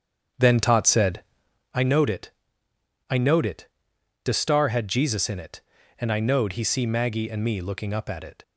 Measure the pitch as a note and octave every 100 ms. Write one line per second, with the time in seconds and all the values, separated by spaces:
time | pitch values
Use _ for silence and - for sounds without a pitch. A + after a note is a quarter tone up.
0 | _ _ _ - B2 A#2+ - A2+ - A#2
1 | G2 F2+ _ _ _ _ _ C3 B2+ D3
2 | C3+ F#2 - _ _ _ _ _ _ _
3 | _ C3 B2+ E3 A2 - - _ _ _
4 | _ _ - A2+ - D3 C#3+ A#2+ G#2 B2
5 | C#3+ G#2+ - F#2+ D#2 - _ _ _ _
6 | A#2 A2 A2+ C#3 G#2 A#2 A2 - A#2 A2+
7 | A#2+ A2 A2 G#2+ A2+ G2+ F2+ G2 G#2 G#2+
8 | - E2+ D#2 - _